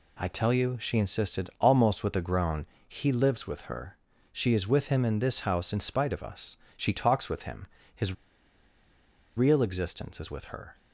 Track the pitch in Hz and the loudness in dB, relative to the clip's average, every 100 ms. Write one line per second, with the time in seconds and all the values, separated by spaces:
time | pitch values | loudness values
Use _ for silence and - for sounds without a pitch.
0 | _ - 92 - 113 123 127 123 - 117 | _ -8 -6 0 0 2 0 -4 0 0
1 | 101 - 104 - 90 _ 120 135 113 101 | 2 0 -2 -2 -6 _ 4 6 6 4
2 | 101 95 87 90 85 78 73 _ _ - | -2 -2 0 0 0 -2 -6 _ _ -4
3 | 143 123 135 120 - 73 - 117 92 - | 0 2 2 0 -8 -10 -8 -10 -10 -16
4 | _ _ _ - 123 113 98 143 - 135 | _ _ _ -2 2 2 4 0 2 0
5 | 120 107 127 - 107 90 - 101 - 127 | 2 2 0 0 0 0 0 -2 0 0
6 | 139 95 53 - - - - - - - | -2 -4 -8 -12 -16 -16 -20 -4 -4 0
7 | 117 131 - - - 53 - _ _ - | 2 0 -2 -6 -6 -12 -14 _ _ -4
8 | 95 95 _ _ _ _ _ _ _ _ | -4 -4 _ _ _ _ _ _ _ _
9 | _ _ _ - 131 151 110 90 85 - | _ _ _ 2 4 4 2 0 -4 -4
10 | - - - 69 - - - - _ | -10 -10 -8 -10 -10 -14 -14 -20 _